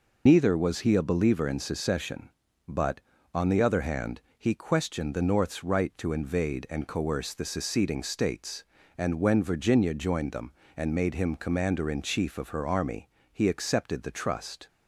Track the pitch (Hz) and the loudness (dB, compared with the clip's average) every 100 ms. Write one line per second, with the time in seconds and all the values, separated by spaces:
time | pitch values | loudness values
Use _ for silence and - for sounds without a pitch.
0 | _ _ 127 170 127 85 87 82 117 104 | _ _ 8 8 8 4 2 2 4 4
1 | 80 87 110 92 71 69 - 78 - 87 | 4 4 4 2 0 -2 -4 -4 -2 -2
2 | - - - _ _ _ - 71 71 69 | -4 -10 -14 _ _ _ -8 -2 -2 -2
3 | _ _ _ 85 90 98 117 95 73 69 | _ _ _ -2 2 4 4 2 0 -4
4 | 57 60 _ _ 117 104 - 160 - - | -6 -10 _ _ -4 -4 0 -2 0 -6
5 | 76 76 90 101 90 - 85 95 92 - | -4 0 2 2 0 -4 -2 0 0 -4
6 | 85 78 69 87 78 65 71 80 - 85 | -4 -2 -2 -2 0 -4 -6 -6 -4 -4
7 | 78 71 - - - 85 - 123 92 69 | -2 -4 -6 -8 -8 -6 -4 -2 -2 -2
8 | - - 92 57 - - _ _ _ - | -6 -4 -4 -4 -12 -14 _ _ _ -4
9 | 87 82 104 110 90 82 101 127 90 78 | -2 2 4 4 2 0 4 4 4 -2
10 | 90 87 73 62 62 _ _ - 80 82 | -2 -2 -2 -6 -10 _ _ -6 -2 0
11 | 90 85 87 76 - 87 95 85 76 73 | 0 0 -2 -2 -2 0 0 -2 -2 -4
12 | - - 82 - 71 78 71 92 73 53 | -4 -4 -4 -6 -8 -6 -2 -2 -2 -6
13 | - _ _ - 101 - - 120 - 69 | -14 _ _ 0 0 0 -2 -2 -2 -8
14 | 71 - - 64 - - - _ | -8 -6 -6 -6 -8 -16 -20 _